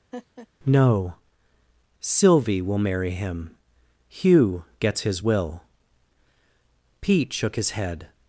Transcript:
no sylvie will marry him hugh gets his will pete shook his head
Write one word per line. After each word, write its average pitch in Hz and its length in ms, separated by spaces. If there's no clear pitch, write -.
no 123 500
sylvie 131 640
will 98 160
marry 92 320
him 87 460
hugh 117 560
gets 107 200
his 98 240
will 95 420
pete 175 300
shook - 240
his 110 160
head 87 380